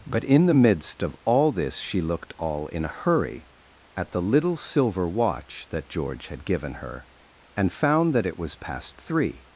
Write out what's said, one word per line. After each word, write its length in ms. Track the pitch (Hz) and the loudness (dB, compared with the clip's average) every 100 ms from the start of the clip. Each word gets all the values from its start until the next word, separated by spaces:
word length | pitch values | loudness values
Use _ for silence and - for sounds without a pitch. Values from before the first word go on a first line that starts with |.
But 180 | - 110 | -2 -4
in 220 | - 143 | 4 6
the 80 | 180 | 8
midst 500 | 151 120 87 - - | 8 6 4 -2 -6
of 120 | 82 - | -6 -2
all 260 | - 123 151 | 2 4 2
this 260 | 98 69 - | 0 -4 -4
she 240 | - 98 | -4 -2
looked 320 | 82 85 - - | -2 -4 -6 -6
all 300 | 82 76 76 | -4 -4 -6
in 180 | 82 | -4
a 40 | 78 | -6
hurry 580 | - 175 165 69 62 - - - - - | -2 0 2 0 -6 -14 -20 -20 -20 -12
at 160 | - - | -8 -4
the 100 | - | -2
little 340 | 90 143 170 | 2 2 2
silver 520 | 165 - 147 123 92 87 | -4 -2 0 2 0 -2
watch 600 | 101 113 62 - - - | 0 0 -2 -10 -18 -8
that 200 | 82 73 | -8 -6
George 380 | 85 69 65 - | -6 -4 -6 -10
had 180 | 71 | -10
given 300 | - 85 71 | -2 -2 -2
her, 320 | 69 62 64 - - - - - | -8 -10 -12 -16 -20 -20 -20 -10
and 160 | - 98 | -2 -2
found 440 | - 147 156 165 | 2 2 4 4
that 100 | 131 | 2
it 120 | 90 - | 0 -4
was 180 | 80 | -8
past 440 | - - 64 - - | -8 -10 -8 -10 -16
three. 460 | - 160 101 - - | -4 -2 -2 -4 -18